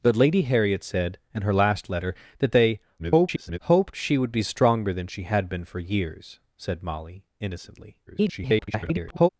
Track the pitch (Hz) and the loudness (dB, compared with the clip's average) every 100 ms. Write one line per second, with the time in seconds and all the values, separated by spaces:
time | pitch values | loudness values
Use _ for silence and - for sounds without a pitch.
0 | 123 110 139 190 127 123 104 98 - 92 | 2 4 4 2 2 0 2 -2 -4 -4
1 | 87 92 _ 110 101 98 104 104 - 87 | -4 -6 _ -4 0 4 2 2 -4 -6
2 | 90 - - _ 127 123 113 110 _ _ | -6 -8 -18 _ 2 4 4 0 _ _
3 | 82 160 180 - - 85 - 175 196 - | 0 2 2 -2 -8 -10 2 2 2 -8
4 | - 143 123 113 107 - 123 117 101 90 | -2 0 0 -2 -4 2 4 4 0 -4
5 | 90 - 90 104 90 87 87 90 87 101 | -6 -10 -2 -2 -2 -8 -8 -10 -4 -2
6 | 82 - - - _ _ - 85 87 78 | -2 -8 -20 -20 _ _ -8 -6 -6 -8
7 | 80 95 _ _ 104 87 - - - _ | -12 -18 _ _ -8 -8 -14 -20 -20 _
8 | - - 208 - 131 220 - 107 - 165 | -14 -2 -2 -2 0 0 0 -8 -4 -6
9 | 82 - 175 | -6 0 2